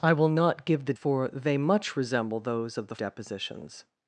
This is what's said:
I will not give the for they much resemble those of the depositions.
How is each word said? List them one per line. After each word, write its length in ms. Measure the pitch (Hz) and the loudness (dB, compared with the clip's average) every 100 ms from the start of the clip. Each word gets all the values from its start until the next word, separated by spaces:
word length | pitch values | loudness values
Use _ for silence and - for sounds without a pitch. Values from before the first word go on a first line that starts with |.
I 100 | 165 | 4
will 160 | 156 160 | 4 4
not 360 | 156 170 - | 4 2 2
give 200 | - 156 | 0 0
the 80 | 135 | 0
for 360 | - 147 135 131 | -2 0 0 0
they 280 | 135 139 139 | -2 0 0
much 380 | 147 208 - | 2 2 0
resemble 460 | - 123 123 113 110 | -4 0 0 0 -4
those 360 | 110 117 117 113 | -2 -2 -4 -6
of 120 | 104 | -8
the 80 | 113 | -6
depositions. 880 | 101 - 104 98 - - 73 - _ _ | -6 -6 -10 -8 -8 -10 -14 -18 _ _